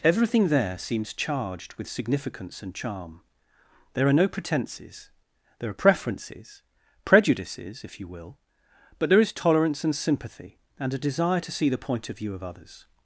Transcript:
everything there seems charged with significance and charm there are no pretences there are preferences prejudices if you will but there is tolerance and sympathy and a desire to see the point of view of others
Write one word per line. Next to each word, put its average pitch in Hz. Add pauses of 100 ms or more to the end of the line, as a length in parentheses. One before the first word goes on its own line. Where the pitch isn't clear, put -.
everything 214
there 110
seems 110
charged 110
with 104
significance 113
and 95
charm 90 (720)
there 131
are 139
no 170
pretences - (520)
there 117
are 98
preferences - (420)
prejudices 120
if -
you 95
will 85 (640)
but 156
there 190
is 220
tolerance 160
and 156
sympathy - (220)
and 135
a 135
desire 170
to -
see -
the 127
point 120
of 101
view 104
of 92
others 87 (180)